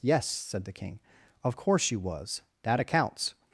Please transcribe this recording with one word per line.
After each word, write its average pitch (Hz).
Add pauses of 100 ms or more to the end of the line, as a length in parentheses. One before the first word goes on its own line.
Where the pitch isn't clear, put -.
'Yes,' 139
said -
the 95
King, 95 (440)
'of 123
course -
you 107
was. - (200)
That 113
accounts!' - (180)